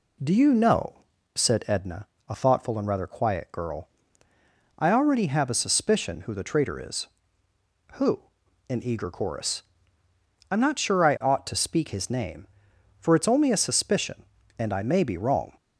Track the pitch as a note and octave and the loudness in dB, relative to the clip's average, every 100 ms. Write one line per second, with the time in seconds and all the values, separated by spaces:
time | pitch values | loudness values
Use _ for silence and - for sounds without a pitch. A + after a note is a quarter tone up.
0 | _ _ C#3 G#3 C#4+ A#3 A3+ G2+ - - | _ _ 0 4 6 6 4 2 0 -12
1 | _ _ _ - - A2 - G2+ F#2 F2 | _ _ _ -2 2 2 2 -2 -2 -10
2 | - _ - - C3+ B2+ - A2 G2+ G2 | -14 _ -12 0 2 2 0 -4 -2 -2
3 | F2+ - A#2 F#2 - - E2+ F2+ - _ | -4 -2 -2 -2 -6 -8 -6 -8 -12 _
4 | _ _ _ _ _ _ _ - D#3+ A#3 | _ _ _ _ _ _ _ -2 2 4
5 | D4 B3+ F3+ D3+ B2+ A#2 - - - D3+ | 2 2 0 0 0 -2 0 0 2 0
6 | - E2 - G2 F2 D3+ A#2 C#2 B1+ - | -2 -8 -8 -8 -2 0 0 -4 -8 -8
7 | - _ _ _ _ _ _ _ _ - | -10 _ _ _ _ _ _ _ _ -2
8 | C4+ - _ _ _ _ - B2 A#2+ A2+ | 0 0 _ _ _ _ -6 -4 -4 -4
9 | F#2 - G2 D2 - - _ _ _ _ | -6 -4 -6 -4 -6 -6 _ _ _ _
10 | _ _ _ _ _ G3+ C4+ C#4+ - F#3+ | _ _ _ _ _ 0 0 0 0 4
11 | D#3+ B2+ C3 C3+ - G2+ - E3 D3+ G2+ | 4 4 0 0 -2 -6 -2 -2 -2 -6
12 | - B2 F#2 D#2+ G2 _ _ _ _ _ | -4 -4 -4 -10 -20 _ _ _ _ _
13 | - E3 G#3+ C4+ D4 G3 - - - G3+ | 2 2 4 2 2 2 0 -2 0 -2
14 | - - _ _ _ - A2+ G2 A2 F#3 | -2 -12 _ _ _ -6 -4 -2 0 0
15 | C3+ F2 A2+ A#2 A1+ _ _ | 0 -2 0 0 -2 _ _